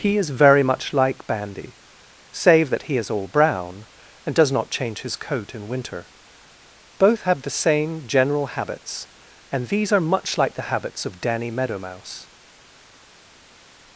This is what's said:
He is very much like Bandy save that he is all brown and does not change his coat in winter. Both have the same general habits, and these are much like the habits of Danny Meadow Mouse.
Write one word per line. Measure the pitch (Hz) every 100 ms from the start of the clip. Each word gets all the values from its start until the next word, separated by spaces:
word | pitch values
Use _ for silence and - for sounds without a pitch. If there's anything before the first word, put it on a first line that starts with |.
He | 202 208
is | 156
very | 127 143 139
much | 135 131 -
like | 139 131 127 -
Bandy | 110 101 95 - - - - - - -
save | - 175 160 147
that | 123
he | - 131
is | 107
all | 107 95
brown | 147 151 101 87 92 107 - - -
and | -
does | 147 139
not | 131 -
change | - 123 104
his | 123
coat | - - 135 101
in | 113 104
winter. | 127 120 90 - - - - - - - - - -
Both | 196 233
have | 185 156
the | 131
same | - 170 151 156 160 123
general | 135 135 147 139
habits, | - 104 - - - - - - - -
and | 135 120
these | 208 208
are | 202
much | 160 185 - -
like | 139
the | - -
habits | 113 110 -
of | 123 92
Danny | 123 117 117
Meadow | 117 127 101
Mouse. | 92 92 - - - - - - - - - - - - - - - - - - -